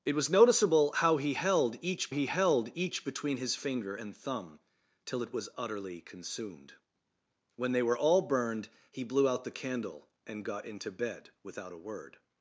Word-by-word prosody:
It 145 - 0
was 150 0 +1
noticeable 200 -9 +7
how 165 -1 +4
he 145 -1 -1
held 165 -10 +2
each 180 -3 -3
he 140 0 -1
held 165 -11 +2
each 180 +1 -3
between 140 0 -3
his 125 0 -1
finger 120 -8 -4
and 105 -1 -9
thumb 95 - -8 0.5
till - - -4
it - - -6
was - - -5
utterly 100 -6 -7
consumed. 90 -5 -10 0.8
When 125 +1 -2
they 125 0 +2
were 120 0 +1
all 170 +5 +5
burned 120 - -1 0.2
he 130 - -7
blew 135 +3 +3
out 125 -1 -1
the - - -6
candle 125 - -6 0.2
and 105 -2 -8
got 100 +1 -6
into 105 -2 -8
bed 115 +5 -6
without 90 - -11
a 85 - -13
word. 80 - -12
125 Hz, 180 wpm, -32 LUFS, 105-145 Hz, 0.8 s, noticeable